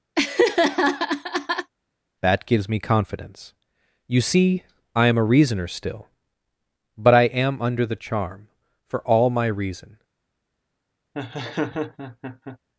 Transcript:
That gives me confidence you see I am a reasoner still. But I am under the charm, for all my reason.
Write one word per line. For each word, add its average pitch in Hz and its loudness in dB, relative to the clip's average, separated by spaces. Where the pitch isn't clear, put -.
That 92 0
gives 104 0
me 107 -2
confidence - -4
you 123 2
see 185 2
I 117 4
am 117 4
a 113 2
reasoner 117 2
still. - -10
But 117 6
I 120 6
am 131 -2
under 120 -2
the 110 -6
charm, 101 -6
for - -4
all 117 4
my 120 0
reason. 101 -6